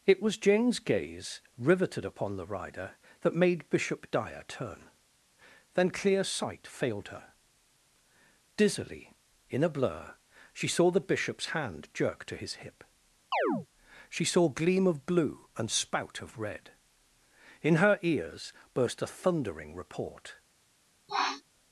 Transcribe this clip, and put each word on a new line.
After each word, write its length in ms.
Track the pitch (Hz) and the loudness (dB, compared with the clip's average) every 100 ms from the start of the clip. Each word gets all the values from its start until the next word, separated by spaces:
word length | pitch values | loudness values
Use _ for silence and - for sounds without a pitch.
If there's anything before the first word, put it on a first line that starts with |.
It 160 | - 190 | 6 4
was 160 | 214 - | 2 2
Jane's 420 | 196 208 247 190 | 4 4 4 0
gaze 600 | - 104 76 85 - - _ - | 0 0 0 -10 -12 -14 _ -2
riveted 480 | 127 185 185 - | 2 4 2 -2
upon 300 | 95 - 104 | -8 -6 -6
the 120 | 98 87 | -6 -6
rider 480 | 95 80 78 95 - - - | -8 -8 -10 -12 -12 -20 -4
that 140 | 165 | -2
made 340 | 165 180 175 - | 4 2 2 0
Bishop 400 | 165 - 160 - | -2 0 -6 -2
Dyer 340 | 135 98 73 - | -4 -4 -12 -14
turn. 420 | - 120 78 - _ _ _ _ _ - - _ | -10 -10 -10 -18 _ _ _ _ _ -20 -20 _
Then 160 | - 180 | 2 2
clear 340 | - 202 196 | 2 2 2
sight 420 | 190 - 135 87 - | 0 -4 -6 -8 -16
failed 420 | - 135 101 - | -2 -2 -2 -8
her. 240 | 98 - _ _ _ _ _ _ _ _ _ _ _ _ - | -14 -18 _ _ _ _ _ _ _ _ _ _ _ _ 4
Dizzily, 580 | 208 - 95 73 - _ _ _ _ | 4 4 -8 -12 -16 _ _ _ _
in 120 | 120 | 0
a 60 | 165 | 0
blur, 480 | 139 117 80 78 - _ - - | 2 0 -2 -14 -20 _ -20 -20
she 140 | - 147 | -6 -2
saw 220 | - 175 | 4 4
the 120 | 180 | 4
Bishop's 440 | - 147 - 113 - | 0 0 0 -6 -6
hand 420 | 165 127 76 - | -4 -4 -8 -12
jerk 320 | - 123 85 - | -4 -4 -4 -12
to 100 | 80 | -10
his 180 | 104 | -10
hip. 280 | - - _ - _ _ _ _ 988 480 254 - _ _ - - | -10 -14 _ -20 _ _ _ _ -2 0 0 -6 _ _ -20 -14
She 160 | - | -4
saw 240 | 165 180 170 | 2 4 4
gleam 380 | 123 165 185 190 | 4 2 4 2
of 180 | 151 | 2
blue 440 | - 175 131 65 - - | 0 2 2 -4 -12 -6
and 120 | 113 | -2
spout 520 | - - 156 98 - | -2 -2 -4 -4 -10
of 180 | 101 110 | -12 -8
red. 320 | 104 82 - _ _ _ _ _ _ _ - - | -8 -8 -14 _ _ _ _ _ _ _ -20 -2
In 160 | 151 165 | 4 6
her 220 | 208 202 | 6 4
ears 520 | 170 131 80 78 - - - | 2 0 -2 -10 -16 -18 -6
burst 280 | - 120 - | 0 0 0
a 60 | - | -8
thundering 680 | - 185 170 117 78 78 | -2 0 0 -4 -8 -12
report. 640 | 87 - - 98 - - - _ _ _ _ _ _ _ 403 - 277 _ _ _ | -12 -10 -8 -8 -10 -18 -20 _ _ _ _ _ _ _ -2 -2 -4 _ _ _